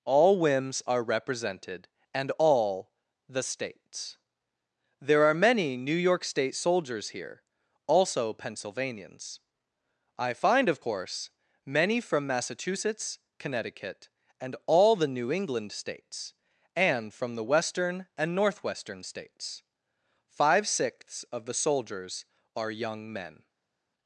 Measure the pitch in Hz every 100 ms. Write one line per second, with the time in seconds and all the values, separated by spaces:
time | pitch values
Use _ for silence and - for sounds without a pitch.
0 | - 139 175 196 160 135 131 127 - 123
1 | 117 113 - 123 113 95 - 90 - _
2 | _ 131 135 - 160 131 104 95 98 _
3 | _ _ _ 131 123 - 98 - _ -
4 | - - _ _ _ _ _ _ _ _
5 | 135 151 151 160 214 240 151 123 131 165
6 | 180 180 - - 135 - 175 180 135 110
7 | - 101 69 - _ _ _ _ - 165
8 | 185 147 113 104 127 107 104 107 135 110
9 | 80 82 - - _ _ _ _ _ _
10 | _ - 123 117 180 262 226 147 123 101
11 | 90 - - _ _ _ - 143 185 233
12 | - 151 139 127 - 120 - 190 214 220
13 | - - _ _ 156 123 104 - 98 82
14 | - _ _ _ 135 120 - 160 214 214
15 | 151 127 120 175 190 120 104 - - 80
16 | _ - - _ _ _ _ - 185 127
17 | 107 - 123 117 110 151 170 - 180 180
18 | 185 - 160 180 202 - 110 95 - 95
19 | 90 - - _ - - _ _ _ _
20 | _ _ _ - 147 185 214 - 127 _
21 | _ - - 123 113 - 156 143 110 101
22 | 92 - - _ _ 117 110 110 113 107
23 | 110 107 85 78 _ _ _ _ _ _